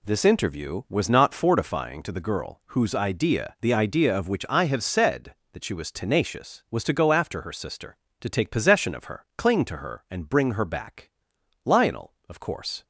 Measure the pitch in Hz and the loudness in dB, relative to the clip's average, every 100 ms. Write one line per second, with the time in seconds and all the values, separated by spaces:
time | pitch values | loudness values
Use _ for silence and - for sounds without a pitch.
0 | - 104 190 220 92 71 71 90 - 98 | -2 4 4 4 0 -2 -8 -8 -4 -2
1 | 101 123 139 - 170 156 - 78 62 71 | 4 6 6 4 2 2 0 -6 -6 -10
2 | 95 90 87 98 52 - _ 127 110 120 | -8 -6 -4 -4 -4 -12 _ 0 0 0
3 | 101 90 170 98 - _ 113 113 107 156 | -2 0 2 0 -2 _ 0 2 2 2
4 | 143 98 87 98 - 151 170 131 - - | 2 0 -2 -4 0 0 0 0 0 2
5 | 214 62 - _ _ - - 92 78 - | 2 0 -14 _ _ -16 -8 -8 -8 -8
6 | 92 143 - - - - _ 113 - 151 | 0 0 0 -8 -16 -20 _ -4 -2 2
7 | 156 156 165 82 80 - 80 - 71 _ | 4 2 0 -8 -10 -10 -12 -12 -16 _
8 | _ _ - - 107 120 131 208 - 65 | _ _ -4 -2 0 2 4 4 2 -6
9 | - - _ - 233 220 131 73 69 57 | -10 -14 _ -2 2 2 0 -4 -10 -12
10 | _ 92 76 139 135 104 95 80 - - | _ -10 0 2 2 0 -2 -4 -8 -18
11 | - _ _ _ _ _ 120 214 233 60 | -20 _ _ _ _ _ 2 4 4 -2
12 | - _ _ - - - - - | -12 _ _ -10 -8 -6 -8 -10